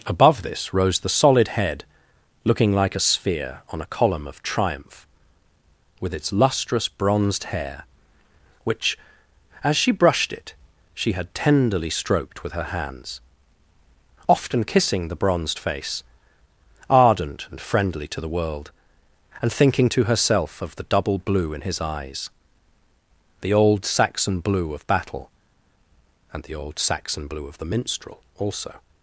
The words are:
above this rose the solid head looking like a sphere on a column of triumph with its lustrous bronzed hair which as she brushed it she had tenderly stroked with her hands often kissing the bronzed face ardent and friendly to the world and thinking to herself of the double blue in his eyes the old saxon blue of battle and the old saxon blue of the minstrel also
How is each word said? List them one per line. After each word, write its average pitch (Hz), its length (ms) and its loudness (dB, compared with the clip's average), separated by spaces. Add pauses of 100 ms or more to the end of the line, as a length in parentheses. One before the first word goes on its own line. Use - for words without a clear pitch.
above 127 340 6
this - 320 -8
rose 95 260 2
the - 100 -4
solid 127 400 6
head 82 340 -2 (600)
looking 110 300 4
like 98 220 2
a 95 40 -2
sphere 71 600 -2 (100)
on 80 120 -8
a 76 100 -12
column 82 360 0
of - 140 -14
triumph - 640 -4 (960)
with 92 120 -4
its 80 220 -6
lustrous 120 540 0
bronzed 101 580 0
hair 71 400 -8 (800)
which - 340 -4 (680)
as 151 140 2
she - 140 2
brushed 170 420 2
it - 220 -16 (400)
she - 160 -2
had 90 240 -8
tenderly 110 560 2
stroked - 520 -6
with - 100 -8
her 82 200 -6
hands 67 480 -8 (1080)
often - 340 2
kissing 95 460 0
the 82 80 -6
bronzed 87 420 0
face - 440 -6 (840)
ardent 110 640 4
and - 80 -12
friendly 87 480 0
to - 140 -8
the 78 80 -6
world 80 420 -4 (680)
and 117 100 2
thinking 131 380 4
to 117 160 2
herself - 560 0
of 90 160 -10
the 92 80 -10
double 98 340 0
blue 90 340 0
in 76 80 -8
his 92 200 -6
eyes 73 480 -6 (1120)
the 98 120 0
old 104 320 4
saxon - 540 0
blue 87 340 -2
of 73 140 -12
battle - 420 -2 (1000)
and 71 140 -8
the 78 100 -10
old 73 240 -10
saxon - 480 -4
blue 73 200 -8
of 71 100 -16
the 80 80 -8
minstrel - 580 -6 (140)
also - 380 -6 (280)